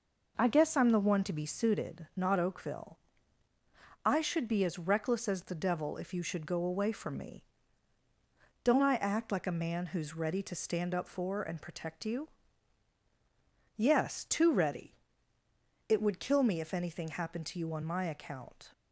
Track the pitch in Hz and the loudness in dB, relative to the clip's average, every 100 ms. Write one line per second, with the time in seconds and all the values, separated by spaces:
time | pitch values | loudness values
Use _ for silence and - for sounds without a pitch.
0 | _ _ _ - 233 285 320 294 240 226 | _ _ _ 0 4 6 6 6 6 6
1 | 202 202 190 151 151 - 226 180 107 - | 4 2 2 -2 -4 0 2 2 -2 -8
2 | 160 - 185 190 175 - 151 131 - - | -10 -2 2 2 2 -2 -8 -8 -10 -18
3 | _ _ _ _ _ _ _ _ - - | _ _ _ _ _ _ _ _ -20 -2
4 | 214 294 311 330 226 214 180 175 165 208 | 2 2 2 -2 0 2 0 -2 2 2
5 | - 233 - 190 - 170 190 165 147 - | 2 0 0 -4 -4 -2 0 0 -2 -6
6 | 175 180 170 170 156 175 175 180 208 208 | -6 -6 -4 -6 -2 -2 0 0 -2 -2
7 | 156 139 - - _ _ _ _ _ _ | -6 -6 -8 -14 _ _ _ _ _ _
8 | _ _ _ _ _ _ - 254 277 254 | _ _ _ _ _ _ 2 4 4 2
9 | 202 208 - 190 185 170 165 170 175 180 | 0 -2 -2 -4 -2 -2 -2 -4 -4 -4
10 | 147 160 160 185 190 175 - 170 175 180 | -6 -4 -2 -2 -6 -8 -4 -4 -2 -4
11 | - - 185 196 - 165 - - 160 _ | -4 -6 -4 -4 -6 -8 -12 -10 -12 _
12 | 214 240 311 _ _ _ _ _ _ _ | -6 -6 -8 _ _ _ _ _ _ _
13 | _ _ _ _ _ _ _ - 233 285 | _ _ _ _ _ _ _ 0 4 4
14 | 139 - - - 339 233 151 - - _ | 2 -6 -4 2 4 4 2 0 -14 _
15 | _ _ _ _ _ _ _ _ _ 214 | _ _ _ _ _ _ _ _ _ 2
16 | 214 180 - 285 247 165 156 180 175 - | 2 -2 2 4 4 2 -2 -4 -4 -4
17 | 160 165 165 170 160 180 165 156 160 180 | -6 -4 -4 -4 -6 -6 -4 -4 -4 -2
18 | 185 147 - 135 120 - - _ _ | -4 -6 -10 -12 -12 -18 -20 _ _